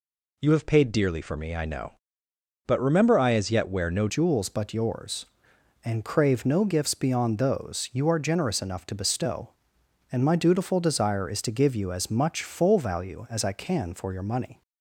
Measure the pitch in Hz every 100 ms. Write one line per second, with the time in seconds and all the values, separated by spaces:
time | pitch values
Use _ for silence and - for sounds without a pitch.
0 | _ _ _ _ 143 156 - 151 131 110
1 | 95 80 - 76 80 82 80 69 52 _
2 | _ _ _ _ _ _ - 123 131 165
3 | 233 208 123 113 98 110 92 95 85 90
4 | 107 143 175 127 92 - 104 113 113 -
5 | 104 - - _ _ _ _ _ - 113
6 | - - 143 123 127 160 214 160 143 -
7 | 135 123 120 107 135 107 - - - 127
8 | 151 165 151 170 135 - 98 90 - 98
9 | - - 143 - - _ _ _ _ _
10 | _ 123 139 170 165 185 180 185 170 -
11 | 104 101 90 104 - 110 143 117 95 90
12 | - 110 156 - - - 175 214 117 85
13 | 95 80 120 113 101 95 - 180 87 90
14 | 95 92 98 123 117 - _ _